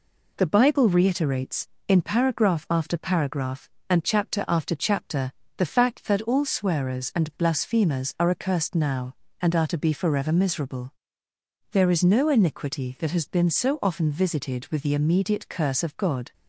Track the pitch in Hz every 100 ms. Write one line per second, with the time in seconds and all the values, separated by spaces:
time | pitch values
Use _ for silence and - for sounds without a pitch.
0 | _ _ _ - 175 208 269 294 233 175
1 | 190 180 151 131 131 - - - - 185
2 | - 214 262 240 208 165 - 165 156 165
3 | - 180 143 139 131 131 - - _ 175
4 | - 214 202 - - 170 - 160 - 202
5 | _ 143 131 _ - - 180 - 247 -
6 | - 202 226 262 285 - 202 156 131 131
7 | 127 - 151 - 170 160 - 233 185 135
8 | 131 - 175 180 - 180 - 165 147 131
9 | 127 - - _ 170 170 160 151 160 151
10 | 170 143 139 170 190 - 135 127 123 _
11 | _ _ _ _ _ _ _ 196 180 170
12 | 180 220 302 262 180 - 143 - 127 127
13 | 156 170 - 175 175 - 254 294 190 -
14 | 156 147 185 147 - 127 - 151 143 147
15 | 151 180 196 214 - - 147 131 160 -
16 | 185 131 123 _